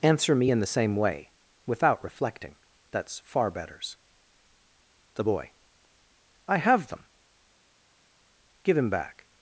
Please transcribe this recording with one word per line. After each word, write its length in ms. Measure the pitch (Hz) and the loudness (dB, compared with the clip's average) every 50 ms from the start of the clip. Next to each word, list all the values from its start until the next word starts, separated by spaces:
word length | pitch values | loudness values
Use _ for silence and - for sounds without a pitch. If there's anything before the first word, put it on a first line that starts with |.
| - | 6
Answer 300 | 156 160 147 - - 151 | 4 4 4 4 2 4
me 180 | 127 127 127 | 4 4 4
in 100 | 123 113 | 4 2
the 60 | 101 | 0
same 300 | - - 135 113 107 101 | 0 0 0 0 0 0
way, 360 | 101 107 98 78 71 - _ _ _ _ _ _ _ _ | 2 0 0 -2 -4 -14 _ _ _ _ _ _ _ _
without 380 | - 117 - 165 151 120 - - | -6 -2 2 2 2 2 0 -6
reflecting: 520 | - - - - 113 - - - 76 73 _ _ _ _ _ _ _ | -14 -8 -6 -6 -6 -6 -10 -18 -18 -18 _ _ _ _ _ _ _
that's 300 | - 101 85 - - - _ | -8 -8 -8 -8 -16 -18 _
far 240 | - - 135 117 101 | -6 -2 -2 -2 -2
betters. 480 | 85 90 82 76 - - - - - _ _ _ _ _ _ _ _ _ _ _ _ _ _ _ _ _ _ _ _ _ _ _ _ | -4 -8 -12 -12 -14 -16 -16 -16 -16 _ _ _ _ _ _ _ _ _ _ _ _ _ _ _ _ _ _ _ _ _ _ _ _
The 80 | - | -4
boy?" 300 | 107 107 101 80 64 - _ _ _ _ _ _ _ _ _ _ _ _ _ _ _ _ _ _ _ | -2 -2 -2 -2 -6 -12 _ _ _ _ _ _ _ _ _ _ _ _ _ _ _ _ _ _ _
"I 120 | - 196 180 | -2 -2 0
have 300 | 143 220 262 220 143 - | 2 2 2 2 0 -8
them." 180 | - - - _ _ _ _ _ _ _ _ _ _ _ _ _ _ _ _ _ _ _ _ _ _ _ _ _ _ _ _ _ _ _ _ | -14 -16 -16 _ _ _ _ _ _ _ _ _ _ _ _ _ _ _ _ _ _ _ _ _ _ _ _ _ _ _ _ _ _ _ _
"Give 120 | 190 165 | 2 2
him 140 | 151 127 107 | 2 2 0
back." 380 | 95 87 73 - - - _ _ _ _ | -2 -4 -4 -8 -14 -20 _ _ _ _